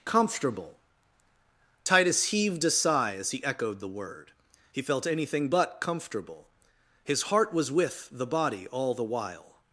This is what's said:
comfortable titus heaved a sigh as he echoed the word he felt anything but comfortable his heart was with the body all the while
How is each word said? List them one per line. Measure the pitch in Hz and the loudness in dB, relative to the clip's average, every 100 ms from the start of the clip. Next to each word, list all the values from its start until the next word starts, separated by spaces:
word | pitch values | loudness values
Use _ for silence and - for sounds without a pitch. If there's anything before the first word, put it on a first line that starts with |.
comfortable | - 226 220 - 135 98 87 - _ _ _ _ _ _ _ _ _ _ | 4 4 4 0 -2 -4 -12 -18 _ _ _ _ _ _ _ _ _ _
titus | - 185 180 165 | 4 6 6 2
heaved | - 214 208 170 | 2 2 2 2
a | 160 | 2
sigh | - 165 147 113 | 4 4 2 2
as | 98 98 | -2 -4
he | 131 | -4
echoed | 139 127 113 101 | -4 -2 -4 -4
the | 101 | -8
word | 98 92 76 73 _ _ _ _ | -8 -10 -12 -18 _ _ _ _
he | 139 | -8
felt | 131 135 | -2 -2
anything | 170 160 147 147 139 | 0 -2 -2 -2 2
but | 175 165 - | 2 2 0
comfortable | - 170 - 110 87 78 - _ _ _ _ _ | -4 -4 -6 -8 -8 -16 -20 _ _ _ _ _
his | - 135 | -4 -2
heart | - 208 220 | 2 2 2
was | 165 131 | 0 2
with | 151 156 - - | 2 0 -4 -14
the | 127 123 | -6 -2
body | 160 151 101 92 | 0 0 -2 -6
all | 127 131 | -2 -2
the | 120 | -2
while | 110 120 101 82 - _ _ | -2 -4 -6 -10 -18 _ _